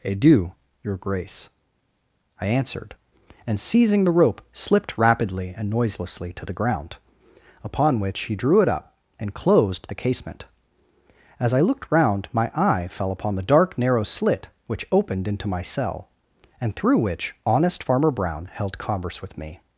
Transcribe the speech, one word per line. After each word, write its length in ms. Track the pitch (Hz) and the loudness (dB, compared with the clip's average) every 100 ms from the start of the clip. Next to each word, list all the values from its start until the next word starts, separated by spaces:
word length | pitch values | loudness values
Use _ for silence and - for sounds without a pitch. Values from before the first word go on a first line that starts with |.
'Adieu, 500 | - 98 135 131 85 - _ _ | -4 4 6 6 4 -10 _ _
your 140 | 107 98 | -6 -4
Grace!' 520 | 98 95 - - - _ _ _ _ _ _ _ _ _ | -2 -4 -4 -12 -12 _ _ _ _ _ _ _ _ _
I 80 | 95 | -2
answered, 480 | 123 127 - - - _ _ _ - | -2 -2 -8 -12 -20 _ _ _ -14
and 140 | - 104 | -4 0
seizing 440 | - 233 233 208 | 4 4 4 4
the 80 | 185 | 4
rope 300 | 170 139 - _ | 4 4 2 _
slipped 460 | - - 202 - - | -10 0 0 0 2
rapidly 560 | 113 117 107 92 92 | 4 4 0 -4 -8
and 140 | 92 104 | -6 -4
noiselessly 640 | 113 117 - 90 - 90 | -2 -2 -4 -8 -6 -8
to 120 | - | -8
the 80 | - | -10
ground, 440 | 90 113 92 71 - _ _ _ _ _ _ | -2 -2 -2 -6 -18 _ _ _ _ _ _
upon 360 | - - 151 120 | -8 0 2 2
which 220 | 98 - | -2 -4
he 140 | - | -6
drew 260 | 101 123 202 | -2 4 4
it 80 | 165 | 4
up 260 | 78 - _ _ - | 0 -6 _ _ -10
and 140 | 104 | -8
closed 540 | - - 202 101 92 - | -2 4 4 4 -2 -8
the 80 | |
casement. 500 | - 123 127 - - - _ _ _ _ _ _ _ _ _ | -4 -2 -2 -6 -16 -20 _ _ _ _ _ _ _ _ _
As 140 | 120 | 0
I 80 | 127 | 2
looked 260 | 190 277 - | 2 0 0
round, 360 | 160 131 101 - | 2 2 0 -2
my 180 | 113 117 | -2 -2
eye 320 | - 190 104 87 | 0 0 0 -4
fell 220 | - 95 | -4 -4
upon 240 | 92 107 | -2 -4
the 80 | 95 | -4
dark 340 | 90 147 180 - | 4 4 4 0
narrow 260 | 127 123 | 0 2
slit 440 | 107 - 214 120 - _ - | 0 0 0 -2 -6 _ -8
which 180 | 110 - | -8 0
opened 360 | 190 - 95 92 | 0 0 -4 -2
into 200 | 101 104 | -4 -4
my 140 | 92 | -4
cell, 480 | 92 - 110 80 - _ _ _ _ _ | -4 -2 -2 -4 -12 _ _ _ _ _
and 160 | 117 | -4
through 220 | - 214 269 | 0 2 2
which 380 | 107 82 - - | 2 -2 -8 -6
honest 380 | - 120 175 - | 0 2 2 0
Farmer 300 | - 127 156 | 0 2 2
Brown 380 | 117 90 76 92 | 0 -4 -4 -10
held 260 | - 101 - | -6 -6 -4
converse 420 | - 101 90 - | -4 -4 -4 -8
with 160 | 95 - | -12 -12
me. 240 | 78 87 _ | -12 -14 _